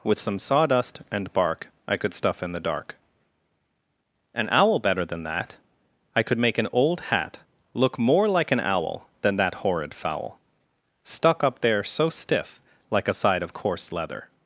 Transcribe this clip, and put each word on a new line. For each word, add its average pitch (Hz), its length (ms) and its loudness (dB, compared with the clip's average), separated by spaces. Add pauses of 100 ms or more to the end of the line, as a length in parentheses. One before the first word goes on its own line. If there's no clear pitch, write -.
"With 107 160 2
some 101 200 -4
sawdust 139 600 2 (100)
and 101 200 -4
bark 87 380 0 (180)
I 101 80 2
could 98 200 -4
stuff - 260 -2
in 87 120 -6
the 87 60 -6
dark 80 380 -6 (1400)
An 113 160 -4
owl 185 300 4
better 95 260 0
than 85 180 -8
that. 80 340 -6 (580)
I 117 80 2
could 113 160 0
make 117 180 2
an 113 140 0
old 151 300 2 (100)
hat 90 260 -2 (380)
Look 127 240 2
more 151 280 4
like 180 240 0
an 123 80 2
owl - 520 -2 (100)
Than 101 140 2
that 95 260 0
horrid 82 320 -2
fowl, - 480 -6 (600)
Stuck - 400 0
up 135 180 0
there 107 220 2
so 160 260 0
stiff - 500 -4 (300)
like 104 180 0
a 98 60 0
side 92 300 2
of 85 100 -8
coarse - 380 -4
leather. 80 380 -6 (160)